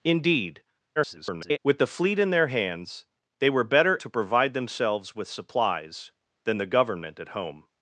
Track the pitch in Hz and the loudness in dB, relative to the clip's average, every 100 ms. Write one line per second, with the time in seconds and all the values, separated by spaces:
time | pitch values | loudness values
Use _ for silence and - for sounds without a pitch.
0 | 165 170 160 156 90 73 _ _ _ 151 | 2 2 2 2 -2 -10 _ _ _ -2
1 | 147 78 - 85 78 147 139 139 131 - | -2 -4 -8 -8 -2 0 2 2 0 2
2 | 180 202 196 175 151 123 95 85 87 - | 0 2 2 2 2 2 -2 -4 -10 -16
3 | _ _ _ _ 135 135 113 139 175 185 | _ _ _ _ 0 2 4 4 4 0
4 | 127 120 95 117 135 127 120 - 113 104 | -4 -4 0 2 2 -2 -6 -2 -2 -2
5 | 95 110 98 - 95 123 107 85 80 - | -6 -10 -10 -10 -4 0 0 0 -8 -18
6 | - _ _ _ - 110 98 127 120 90 | -20 _ _ _ -4 -2 0 2 2 -2
7 | 80 78 85 107 87 76 _ _ | -8 -12 -12 -8 -8 -10 _ _